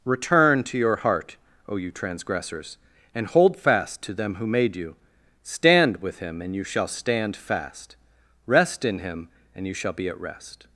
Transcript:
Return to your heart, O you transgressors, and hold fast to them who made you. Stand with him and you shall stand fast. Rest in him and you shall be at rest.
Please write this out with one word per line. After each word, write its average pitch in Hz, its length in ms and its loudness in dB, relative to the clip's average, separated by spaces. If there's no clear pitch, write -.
Return 139 600 4
to - 140 -6
your 113 200 2
heart, 95 400 -2
O 104 60 -4
you 90 160 -6
transgressors, 87 840 -8
and 113 140 -6
hold 180 280 6
fast - 480 0
to 104 100 -10
them 104 220 -4
who 110 120 -6
made 117 280 2
you. 82 200 -10
Stand 165 540 4
with 90 220 -8
him 85 220 -8
and 92 140 -6
you 98 80 -4
shall 92 240 -4
stand 110 480 -4
fast. - 600 -8
Rest 160 360 2
in 101 160 -2
him 85 300 -10
and 95 120 -8
you 95 60 -4
shall 95 200 -6
be 92 140 -6
at 87 120 -6
rest. - 460 -14